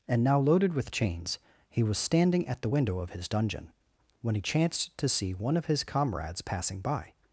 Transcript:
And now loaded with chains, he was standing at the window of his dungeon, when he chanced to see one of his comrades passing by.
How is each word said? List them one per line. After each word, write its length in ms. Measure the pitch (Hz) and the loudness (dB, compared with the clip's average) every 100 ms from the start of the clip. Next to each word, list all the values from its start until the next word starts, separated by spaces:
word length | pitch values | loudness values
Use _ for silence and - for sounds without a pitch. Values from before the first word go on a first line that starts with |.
| - | 2
And 160 | 120 | 2
now 160 | 127 143 | 6 4
loaded 340 | 139 175 190 | 6 4 4
with 180 | 151 - | 0 -4
chains, 480 | - 107 85 85 - _ _ _ | 0 0 -2 -6 -10 _ _ _
he 140 | - | 0
was 140 | 110 101 | 2 0
standing 500 | - 165 180 180 165 | 2 4 4 2 0
at 140 | 123 | -4
the 80 | 110 | 0
window 320 | 143 113 92 | 0 0 -2
of 120 | 87 | -4
his 180 | 90 90 | -8 -4
dungeon, 440 | 107 110 76 80 _ _ _ _ _ | 0 0 -4 -12 _ _ _ _ _
when 120 | 117 | -4
he 60 | 104 | -2
chanced 560 | - 160 165 - - - | 0 0 0 -2 -8 -4
to 120 | 135 | -2
see 240 | - 95 | -2 -4
one 240 | 90 113 165 | -4 -2 -2
of 100 | - | 0
his 160 | 113 | -2
comrades 580 | - 135 143 78 80 87 | 0 -2 0 -2 -6 -8
passing 400 | - 95 - 95 | -6 -4 -4 -6
by. 320 | 117 139 - _ _ | -4 -4 -8 _ _